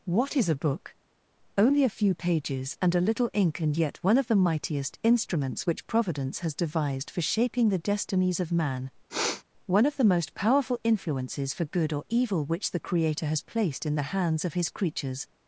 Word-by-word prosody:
What 235 - 0
is 235 - +2
a 160 - +3
book? 140 0 -3 0.6
Only 275 +7 +5
a 235 -5 0
few 200 -3 +3
pages 145 -6 -2
and 180 -1 +3
a 175 - +4
little 225 +5 +1
ink, 180 -6 +1
and 155 -2 0
yet 160 -3 0
one 215 +7 +5
of 270 -3 +1
the 225 - +3
mightiest 155 -6 0
instruments 180 - +1
which 170 - -2
Providence 170 -13 -1
has 165 -3 -2
devised 150 -3 -2
for 175 - -3
shaping 235 +5 +2
the 190 -4 0
destinies 185 -2 0
of 180 -2 -3
man,« 135 -6 -1 0.8
one 200 +6 +4
of 290 0 0
the 245 -6 +5
most 175 -4 +1
powerful 250 +2 +1
influences 140 - -1
for 170 - -2
good 155 0 -1
or 145 0 -3
evil 220 - +1
which 165 +5 -1
the 175 - -3
Creator 160 -2 0
has 155 -1 -1
placed 195 - -2
in 150 0 -1
the 145 -1 -2
hands 170 -5 0
of 175 -5 -3
His 175 -2 0
creatures. 140 -8 -3
175 Hz, 195 wpm, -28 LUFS, 150-215 Hz, 0.8 s, Only